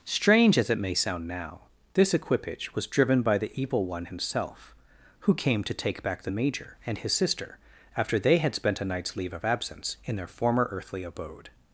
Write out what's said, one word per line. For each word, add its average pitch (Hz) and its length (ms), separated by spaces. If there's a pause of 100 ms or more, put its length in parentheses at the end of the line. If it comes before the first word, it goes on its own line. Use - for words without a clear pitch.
Strange 220 520
as 113 120
it 113 100
may 95 160
sound 87 320
now, 87 340 (320)
this 190 200
equipage - 640
was - 140
driven 131 340
by 110 160
the 104 220
Evil 120 260
One 87 200
himself, - 720 (460)
who 190 140
came 110 300
to - 100
take - 280
back 92 200
the 92 100
Major 120 540
and 110 140
his - 160
sister - 440 (380)
after 117 220
they 143 200
had 147 180
spent 101 240
a 98 40
night's 92 300
leave 90 180
of 85 120
absence 110 600
in 113 120
their 90 100
former 120 440
earthly 92 340
abode. 82 460 (220)